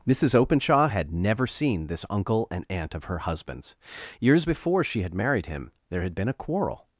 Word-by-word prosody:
Missus 130 +1 +4
Openshaw 140 +3 +5
had 85 - -2
never 105 +9 +1
seen 115 - 0
this 85 +1 -4
uncle 110 +3 -1
and 90 -1 -6
aunt 90 -4 -6
of - - -9
her - - -5
husband's. - - -7 0.5
Years 145 +7 +5
before 170 +2 0
she 115 -5 -2
had 90 -1 -7
married 115 - 0
him, 75 -5 -10 0.2
there 90 0 -4
had 90 -1 -5
been 95 +8 -3
a 135 - -1
quarrel. - - -4
110 Hz, 195 wpm, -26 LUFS, 90-135 Hz, 0.5 s, Openshaw